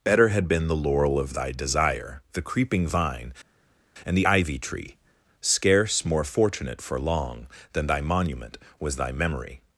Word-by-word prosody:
Better 115 -1 +7
had 100 -4 0
been 80 0 +1
the 80 - +1
laurel 70 -1 +2
of 65 -3 -5
thy 65 0 -3
desire, 70 +4 -1
the - - -4
creeping 110 -9 0
vine, 70 -7 -2 0.7
and 90 - 0
the 95 0 +4
ivy 90 -7 +3
tree. - - -9 0.5
Scarce 100 +1 +4
more 80 -2 +1
fortunate, 75 - -1
for - - -5
long, 75 -4 -4 0.3
than 75 - -1
thy 70 -1 +1
monument 75 -6 -3 0.2
was 75 -3 -3
thy 65 -1 -3
memory. 75 -1 -4
75 Hz, 160 wpm, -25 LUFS, 70-90 Hz, 0.7 s, Better